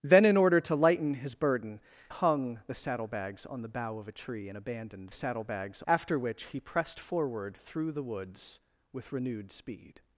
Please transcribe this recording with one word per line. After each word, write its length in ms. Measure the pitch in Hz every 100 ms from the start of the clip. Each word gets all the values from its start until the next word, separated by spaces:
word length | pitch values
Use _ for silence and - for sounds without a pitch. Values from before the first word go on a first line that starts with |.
Then, 220 | 143 185
in 100 | 214
order 240 | 202 185 170
to 140 | -
lighten 400 | 151 165 175 151
his 200 | 139 135
burden, 440 | - 147 123 107 104 _ - -
hung 520 | - 175 147 127 113 -
the 80 |
saddlebags 720 | 131 - 120 110 110 98 98 -
on 160 | 131
the 60 | 113
bough 300 | 120 117 110
of 100 | 104
a 100 | -
tree 300 | - 113 98
and 100 | 104
abandoned 520 | 107 117 110 98 95
saddlebags, 720 | - 135 113 110 104 98 - -
after 320 | 165 - 147
which 260 | 120 -
he 160 | - 139
pressed 380 | - 175 160 -
forward 560 | - 175 143 113 98
through 380 | 98 - 160 160
the 100 | 147
woods 580 | 127 104 95 92 - - _ _ _
with 200 | 131 -
renewed 380 | 135 127 110 98
speed. 500 | - - 101 - - _